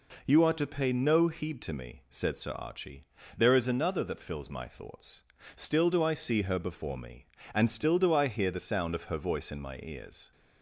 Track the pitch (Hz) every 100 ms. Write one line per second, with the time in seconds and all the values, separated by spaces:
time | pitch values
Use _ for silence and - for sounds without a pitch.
0 | _ - - 151 165 160 143 139 135 123
1 | 139 165 170 - 156 131 - 71 62 -
2 | _ - 85 71 - - 57 - - 69
3 | _ _ - - 117 131 120 123 165 190
4 | 92 - - 78 67 67 62 - - -
5 | - - _ _ - - - 151 170 175
6 | 160 151 127 110 92 92 87 - 76 65
7 | 60 60 _ _ - 107 113 - 151 175
8 | 180 156 143 110 95 87 - 101 82 85
9 | - 80 87 78 - 73 69 67 78 69
10 | 50 - - _ _ _